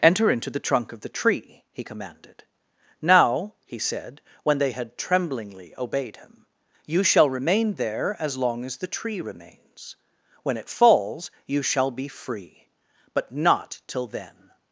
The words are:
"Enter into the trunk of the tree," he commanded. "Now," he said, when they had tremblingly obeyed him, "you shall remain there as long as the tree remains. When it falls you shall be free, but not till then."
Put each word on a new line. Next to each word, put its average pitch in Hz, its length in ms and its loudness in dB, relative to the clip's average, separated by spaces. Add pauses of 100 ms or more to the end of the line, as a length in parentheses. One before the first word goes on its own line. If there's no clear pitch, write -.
"Enter 185 280 6
into 123 180 -2
the 135 100 -4
trunk 123 320 0
of 113 100 -12
the 117 80 -8
tree," - 600 -2
he 123 120 -8
commanded. 104 600 -14 (600)
"Now," 165 500 4 (140)
he 123 100 -10
said, 110 420 -6 (240)
when 147 140 2
they 139 140 2
had 117 260 -6
tremblingly 113 800 -4
obeyed 127 380 -4
him, - 300 -20 (400)
"you 170 180 2
shall 156 260 6
remain 180 440 0
there 127 440 -2
as 143 200 -4
long 120 260 -2
as 127 140 -10
the 180 100 -6
tree 214 320 -6
remains. 90 760 -12 (480)
When 131 120 0
it 113 140 -8
falls 147 600 4 (160)
you 139 160 0
shall 135 260 0
be 131 180 -6
free, 104 600 -10 (460)
but - 180 -2
not 143 560 0
till 127 180 -4
then." 104 460 -12 (200)